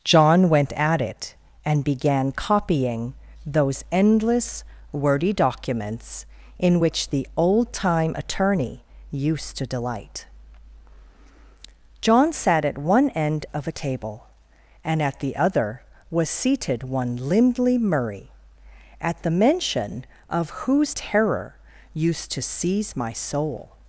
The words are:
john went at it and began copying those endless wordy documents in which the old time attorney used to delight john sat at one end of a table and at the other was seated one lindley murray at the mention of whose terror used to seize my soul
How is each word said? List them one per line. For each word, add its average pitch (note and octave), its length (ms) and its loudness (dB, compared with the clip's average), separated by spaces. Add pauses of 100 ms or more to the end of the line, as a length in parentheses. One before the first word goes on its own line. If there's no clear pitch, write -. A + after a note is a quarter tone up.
john E3 460 6
went D3 240 4
at D3+ 280 0
it - 340 -8 (300)
and D3+ 180 0
began C3+ 480 0
copying C3 800 0 (320)
those C#3 460 0
endless A3 720 2 (280)
wordy C#3+ 400 2
documents A#2+ 960 -4 (340)
in F3+ 220 2
which - 300 -2
the C#3 260 -2
old G3+ 380 2
time E3 420 0
attorney E3+ 680 -2 (280)
used D3 460 -4
to C3+ 80 -4
delight A#2+ 600 -8 (1800)
john C4 300 6
sat D#3+ 320 2
at D3 140 -2
one G3 320 4
end D3+ 440 -2
of D3 140 -4
a D#3 60 -6
table A#2+ 540 -8 (580)
and D#3+ 160 0
at C#3 180 -2
the C3+ 160 -4
other C3 460 0 (280)
was E3 200 0
seated F3 540 -2
one B2+ 340 -4
lindley B3 600 2
murray C3+ 520 -2 (720)
at E3 200 -4
the E3+ 80 0
mention E3 760 0 (240)
of E3 200 -2
whose C#4+ 460 0
terror D3+ 640 0 (380)
used D#3+ 380 -2
to D3 100 -6
seize - 540 -4
my A2+ 160 -4
soul C#3+ 600 -6 (160)